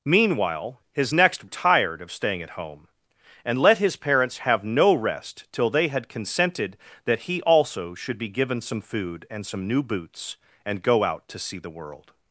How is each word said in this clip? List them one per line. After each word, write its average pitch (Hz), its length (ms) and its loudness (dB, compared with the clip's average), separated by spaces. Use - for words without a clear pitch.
Meanwhile 127 760 0
his 135 200 -2
next 175 360 2
tired 101 560 0
of 87 100 -14
staying 98 320 -4
at 80 80 -12
home, 76 360 -12
and 120 140 0
let 190 180 6
his 190 180 0
parents 131 440 0
have 113 240 2
no 139 300 4
rest 107 580 -4
till 120 180 0
they 151 180 0
had 135 220 -6
consented 117 680 -2
that 117 160 2
he 180 220 -6
also 120 520 2
should 120 220 -8
be 110 100 -6
given 123 340 -2
some 113 200 -6
food 87 500 -6
and 107 160 -10
some 95 200 -6
new 123 140 0
boots, 107 540 -8
and 101 180 -6
go 117 220 4
out 80 240 -4
to - 100 -12
see - 200 -10
the 85 100 -12
world. 76 420 -14